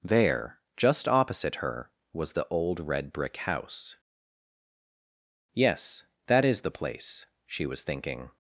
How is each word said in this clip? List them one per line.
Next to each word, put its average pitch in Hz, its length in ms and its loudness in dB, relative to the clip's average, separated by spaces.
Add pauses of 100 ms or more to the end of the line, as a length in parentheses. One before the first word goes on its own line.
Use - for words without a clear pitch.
There, 85 560 2 (180)
just 139 300 4
opposite 131 480 2
her, 62 360 -6 (220)
was 80 200 -4
the - 160 0
old 85 300 0
red 71 340 -4
brick 69 240 -4
house. - 600 -6 (1600)
"Yes, - 500 2 (220)
that 127 180 6
is 127 180 2
the 85 80 -2
place," - 560 -6 (200)
she - 200 -6
was 65 160 -6
thinking. 67 480 -8 (240)